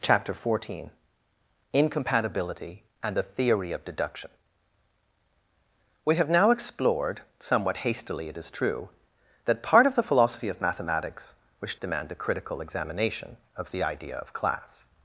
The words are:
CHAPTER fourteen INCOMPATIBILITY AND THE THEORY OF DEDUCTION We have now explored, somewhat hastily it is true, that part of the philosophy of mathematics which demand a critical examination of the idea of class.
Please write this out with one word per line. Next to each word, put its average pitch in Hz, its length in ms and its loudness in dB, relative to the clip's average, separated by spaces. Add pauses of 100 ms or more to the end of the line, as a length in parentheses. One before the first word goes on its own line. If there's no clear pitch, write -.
CHAPTER 104 300 4
fourteen 101 560 -4 (840)
INCOMPATIBILITY 110 1080 0 (220)
AND 104 120 -4
THE 98 60 4
THEORY 104 500 0
OF 78 140 -6
DEDUCTION - 460 -4 (1700)
We 156 100 4
have 156 120 2
now 175 220 6
explored, 104 720 0 (180)
somewhat 101 460 0
hastily 82 420 -2
it 76 80 -10
is 82 140 -8
true, 78 400 -2 (560)
that 113 160 2
part 240 240 8
of 262 100 2
the 233 60 4
philosophy 120 480 2
of 92 100 -6
mathematics 82 760 -4 (240)
which - 220 -6
demand 80 320 -4
a - 80 -12
critical 85 400 -4
examination 85 760 -4 (220)
of - 140 -8
the 92 120 -2
idea 73 320 -6
of - 160 -10
class. - 540 -4 (180)